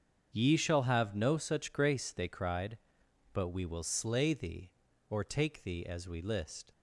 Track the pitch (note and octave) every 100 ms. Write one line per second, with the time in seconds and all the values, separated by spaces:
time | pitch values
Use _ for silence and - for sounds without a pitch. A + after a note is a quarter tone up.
0 | _ _ _ G#2+ B2+ D#3 - D3+ B2 A#2+
1 | G#2+ G2+ A#2 D#3 - D3+ - - C#3+ C3+
2 | - - F2+ - F2+ F2 G2+ A2 _ _
3 | _ _ _ G#2+ F2+ F#2 F2+ E2 D#2+ -
4 | A2+ A#2 D3+ D3 - E2+ F2+ _ _ _
5 | _ G#2+ G2 C#3 D#3 - - E2+ - F2
6 | F2 E2 F#2 G#2+ D#2 - - _